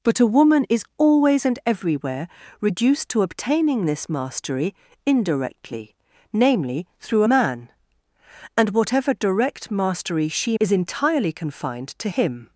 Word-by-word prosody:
But 230 +1 +2
a 240 -3 +5
woman 295 +1 +6
is 230 -3 +1
always 290 -2 +4
and 250 -2 +1
everywhere 160 - -2 0.3
reduced 235 - +1
to 225 - +1
obtaining 270 - 0
this 150 +1 -3
mastery 140 +3 -4 0.3
indirectly, 135 - -2 0.4
namely, 185 - +1
through 215 -2 +1
man; 130 - +2 0.9
and 225 -2 +4
whatever 255 +5 +1
direct 220 +5 -1
mastery 185 -5 -1
she 225 +8 -1
is 215 -2 +1
entirely 205 - +1
confined 140 -5 -8
to 215 - -4
him. 120 - -2
210 Hz, 125 wpm, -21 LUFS, 155-255 Hz, 0.9 s, woman